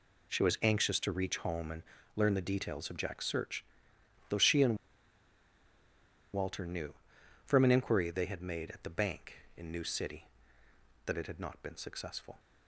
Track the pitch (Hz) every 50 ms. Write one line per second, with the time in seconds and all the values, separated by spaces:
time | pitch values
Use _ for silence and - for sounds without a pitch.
0 | _ _ _ _ _ _ - - 98 90 85 - - 113 107 104 - - 98 -
1 | - 104 85 90 92 90 - - - 95 82 85 82 80 82 80 - - - -
2 | - _ _ 104 107 107 101 98 90 95 98 95 - - 78 71 - - 87 -
3 | - - - - - - - 127 - _ - - _ _ _ _ _ _ _ _
4 | _ _ _ _ - - 107 101 - - - 143 139 123 113 - _ _ _ _
5 | _ _ _ _ _ _ _ _ _ _ _ _ _ _ _ _ _ _ _ _
6 | _ _ _ _ _ _ - 98 95 90 - - 92 85 90 87 76 73 - -
7 | _ _ - - - - - - _ - - 135 135 127 127 127 123 - 117 98
8 | 87 85 82 92 90 87 98 87 90 90 85 85 80 85 - - - 85 82 101
9 | 104 95 78 - - - - - - - - - 85 80 82 85 80 - - -
10 | 92 78 - - - - _ - - _ - - - - - - - _ _ _
11 | _ - - 82 78 - 85 82 92 76 - - - 78 80 - - - - -
12 | - - - - - - - - _ _ _ _ _